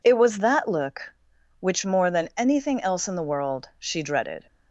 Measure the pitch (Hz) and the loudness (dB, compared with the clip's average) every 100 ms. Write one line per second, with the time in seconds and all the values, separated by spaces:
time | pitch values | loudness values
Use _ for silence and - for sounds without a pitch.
0 | 233 240 240 208 220 294 - 165 139 - | 6 6 4 4 2 2 0 -2 -4 -8
1 | - _ _ _ _ _ 185 185 196 190 | -18 _ _ _ _ _ -4 -2 0 2
2 | 180 175 165 - 247 285 285 262 190 180 | 2 0 -2 -2 2 2 0 -2 -2 -4
3 | 202 180 151 147 139 135 - _ - 165 | -4 -6 -4 -2 -2 -6 -8 _ -8 -6
4 | 143 143 - 78 _ _ _ | -2 -4 -4 -10 _ _ _